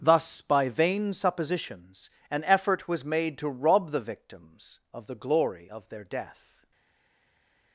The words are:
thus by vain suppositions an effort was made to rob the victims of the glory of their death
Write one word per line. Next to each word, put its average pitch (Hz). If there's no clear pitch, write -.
thus 156
by 139
vain 190
suppositions 143
an 151
effort 190
was 160
made 156
to 151
rob 156
the 143
victims 92
of 117
the 127
glory 113
of 104
their 104
death -